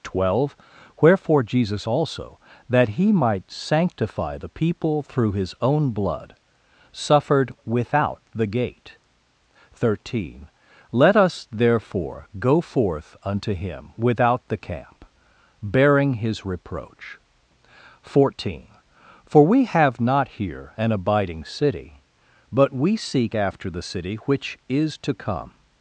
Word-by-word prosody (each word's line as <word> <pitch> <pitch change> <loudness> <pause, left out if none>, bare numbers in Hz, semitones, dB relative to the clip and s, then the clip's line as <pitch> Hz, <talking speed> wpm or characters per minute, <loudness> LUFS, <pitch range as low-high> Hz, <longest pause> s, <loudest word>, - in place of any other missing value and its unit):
Twelve, 95 +10 -1 0.5
Wherefore 160 -3 +6
Jesus 105 -3 -2
also, - - -3 0.3
that 125 -2 +4
He 190 - +2
might 115 - +1
sanctify 130 - -2
the - - -12
people 160 -2 -2
through 120 -6 -1
his 95 -2 -4
own 140 +3 +2
blood, 100 -7 -5 0.6
suffered 140 -3 +3
without 120 +6 0
the 110 0 -1
gate. 120 +2 -6 0.7
Thirteen, 65 +3 -4 0.4
Let 145 - +6
us 185 -7 +3
therefore 115 -1 -1
go 135 - +4
forth 165 - -3
unto 100 +2 -3
him 90 -2 -10
without 120 +1 +2
the - - -4
camp, - - -13 0.6
bearing 140 +5 +4
his 110 -2 -4
reproach. 90 -3 -10 0.8
Fourteen, 100 - 0 0.6
For 150 -1 +8
we 255 - +5
have 150 - +3
not 130 +2 +2
here 70 -10 -8
an 110 0 0
abiding 95 -5 -1
city, 85 - -4 0.5
but 140 +5 +4
we 160 - +1
seek 125 - -2
after 100 -2 -3
the 90 0 -9
city 95 +3 -7
which 140 +4 -3
Is 145 +3 -1
to - - -4
come. - - -7
120 Hz, 120 wpm, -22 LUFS, 100-145 Hz, 0.8 s, For